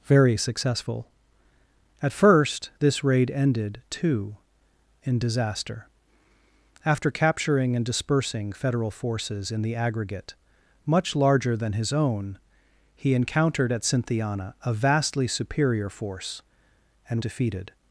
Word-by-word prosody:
Very 135 -5 +7
successful 120 +1 -2 1.0
at 140 - +1
first, 175 -9 +5
this 145 -1 +3
raid 130 -2 +4
ended, 120 -7 0
too, 110 - -2 0.7
in 125 -2 0
disaster. 115 -3 -3 1.0
After 150 -1 +1
capturing 145 -5 +2
and 120 -1 -1
dispersing 115 -4 -1
Federal 120 0 -2
forces 105 -2 -5
in 110 -1 -3
the 115 +2 -3
aggregate 110 -5 -4 0.5
much 165 +4 +1
larger 135 -4 +4
than 110 -2 -4
his 110 +4 -2
own, 105 -10 -1 0.6
he 140 -2 +1
encountered 135 +1 +2
at 115 -3 -2
Cynthiana 110 -6 -1
a 120 - 0
vastly 140 +2 +2
superior 120 -8 -1
force, 95 -2 -8 0.7
and 115 -1 -2
defeated. 115 -4 -4
120 Hz, 115 wpm, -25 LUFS, 110-140 Hz, 1.0 s, Very